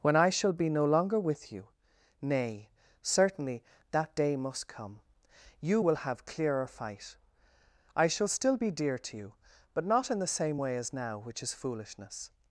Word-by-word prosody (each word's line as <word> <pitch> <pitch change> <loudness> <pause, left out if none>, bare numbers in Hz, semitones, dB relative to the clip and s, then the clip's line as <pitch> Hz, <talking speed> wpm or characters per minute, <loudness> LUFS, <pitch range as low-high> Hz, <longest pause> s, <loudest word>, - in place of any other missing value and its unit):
When 150 +1 +5
I 170 +4 +8
shall 190 +1 +3
be 170 -1 0
no 150 -1 +2
longer 170 +9 +4
with 155 - -3
you 100 -3 -12 0.6
nay! 115 -7 -2 0.3
certainly 145 -11 +2 0.3
that 155 0 0
day 145 -2 +2
must 135 -1 -5
come! 105 -2 -14 0.6
you 195 +9 +2
will 160 -9 +2
have 125 -3 -4
clearer 140 -5 -1
fight. 105 -6 -11 0.8
I 160 +1 +7
shall 205 +5 +1
still 265 0 +3
be 235 -4 0
dear 150 -8 -1
to 115 - -9
you, 105 0 -13 0.4
but 160 - -2
not 245 +5 +3
in 230 - 0
the 185 - -2
same 155 -3 0
way 130 -2 -2
as 120 +1 -4
now 120 -5 -5
which 115 +4 -10
is 125 - -3
foolishness. 115 -5 -9
145 Hz, 180 wpm, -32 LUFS, 120-170 Hz, 0.8 s, I